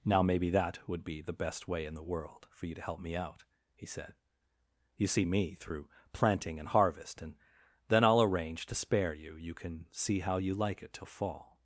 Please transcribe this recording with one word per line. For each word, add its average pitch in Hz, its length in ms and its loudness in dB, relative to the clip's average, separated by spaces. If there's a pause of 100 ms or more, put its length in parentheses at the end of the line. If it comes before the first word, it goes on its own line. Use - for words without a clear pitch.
"Now 98 200 6
maybe 90 260 4
that 87 380 0
would 87 160 -6
be 78 180 -8
the 82 120 -8
best - 340 -6
way 82 180 -4
in 78 80 -8
the 78 100 -10
world 82 480 -8
for - 140 -12
you 82 100 -8
to - 60 -14
help 85 180 -8
me 82 160 -6
out," 85 280 -6 (320)
he - 100 -14
said. - 300 -12 (800)
"You 101 120 0
see 98 180 2
me 90 280 0
through 76 360 -10 (240)
planting 90 460 2
and 78 100 -10
harvest 95 520 2
and 78 140 -10 (560)
then 113 140 8
I'll 113 160 8
arrange 85 460 0
to - 80 -6
spare 92 380 0
you, 78 220 -14
you 82 180 -10
can 82 380 -10
see 98 300 -2
how 92 160 0
you 95 160 0
like 104 280 -2
it - 120 -16
till - 120 -14
fall. - 600 -8